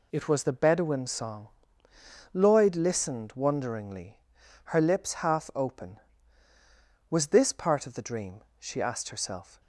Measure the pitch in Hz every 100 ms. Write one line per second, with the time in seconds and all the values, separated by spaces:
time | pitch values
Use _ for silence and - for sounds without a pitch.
0 | _ 151 - 143 - 127 156 165 165 139
1 | 127 - 113 107 107 _ _ _ _ _
2 | - - - 185 202 220 202 175 170 180
3 | - 123 107 127 139 147 127 113 101 95
4 | 90 _ _ _ - - - 165 160 190
5 | - - 170 156 - - 131 - 90 107
6 | _ _ _ _ _ _ _ _ _ _
7 | _ 165 147 214 269 - 175 147 143 120
8 | 110 117 98 101 _ _ - 131 113 113
9 | - - - 92 - -